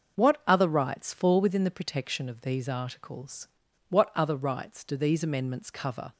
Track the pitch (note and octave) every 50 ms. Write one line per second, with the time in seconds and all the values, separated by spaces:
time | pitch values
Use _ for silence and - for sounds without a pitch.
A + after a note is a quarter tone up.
0 | _ _ _ - G#3+ C#4 D4+ - _ - F#3 F3+ F#3+ E3 D#3 D3+ C3 C3+ C3+ -
1 | - - - - - F3+ F3+ F#3+ G3 G#3 F3+ G3 F#3+ F#3 - - C3+ - - C#3+
2 | C3 - - - C3+ B2+ A#2 A2+ - C3 C3 C3 A#2+ C#3 C3 B2 B2+ B2 - -
3 | - - D3 - B2+ - - - - _ _ _ _ _ _ _ _ _ F3+ F#3+
4 | - - - - D#3+ D3 D3+ C3+ C3+ C#3 B2+ B2+ - - - - - - D3 C3
5 | D3+ D3 D#3+ D#3+ E3+ D#3+ C#3+ C3 C3 C3 B2+ B2+ - - - - - C#3 A#2 -
6 | - - _